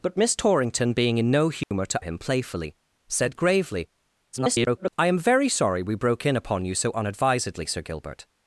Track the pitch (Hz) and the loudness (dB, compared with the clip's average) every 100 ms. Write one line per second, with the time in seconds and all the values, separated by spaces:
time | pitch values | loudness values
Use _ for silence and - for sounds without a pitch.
0 | 180 185 226 - 214 175 123 - 120 120 | -2 0 0 2 2 4 2 0 0 2
1 | 120 117 117 143 160 147 - 98 95 - | 2 2 4 4 2 -2 -4 -2 -2 -4
2 | 87 87 - 131 120 90 78 _ _ _ | -4 -8 -2 -2 -2 -6 -8 _ _ _
3 | _ - 123 - 175 196 170 92 80 _ | _ -2 -2 0 2 2 0 -6 -8 _
4 | _ _ _ - 254 117 - 240 277 - | _ _ _ -2 0 2 0 0 -2 0
5 | 175 185 196 262 277 - 110 92 92 107 | 2 2 4 4 2 0 0 0 -2 0
6 | 120 117 143 127 - 98 92 92 117 113 | 0 2 0 0 0 -2 0 -2 -2 -2
7 | 107 101 135 127 101 87 80 - 80 80 | -4 0 0 2 -2 -6 -6 -6 -6 -10
8 | 78 - - _ | -10 -14 -20 _